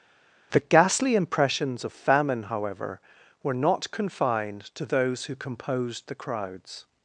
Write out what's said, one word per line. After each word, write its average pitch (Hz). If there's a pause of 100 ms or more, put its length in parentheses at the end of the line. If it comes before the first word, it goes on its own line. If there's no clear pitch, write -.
(500)
The -
ghastly 185
impressions 139
of 117
famine, 139
however, 104 (420)
were 139
not 143
confined 110 (120)
to 160
those 127
who 135
composed 127
the 131
crowds. 98 (200)